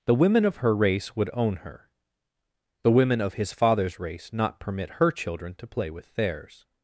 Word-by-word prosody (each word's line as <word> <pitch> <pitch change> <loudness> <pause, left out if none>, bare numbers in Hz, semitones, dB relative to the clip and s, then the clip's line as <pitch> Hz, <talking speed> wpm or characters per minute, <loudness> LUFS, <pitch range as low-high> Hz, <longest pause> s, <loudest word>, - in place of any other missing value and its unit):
The 120 - +5
women 205 - +5
of 200 -5 0
her 115 -3 +2
race 100 0 0
would 105 -2 -1
own 115 -5 -1
her, 70 - -18 0.9
the 115 - +5
women 125 -1 +5
of 100 -2 -3
his 105 -4 -4
father's 100 -7 +1
race 85 +2 -10
not 110 -1 -2
permit 95 -2 -7
her 170 +1 +3
children 85 - -8
to 120 - -15
play 80 - -5
with 85 +3 -16
theirs. - - -5
110 Hz, 195 wpm, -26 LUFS, 95-120 Hz, 0.9 s, The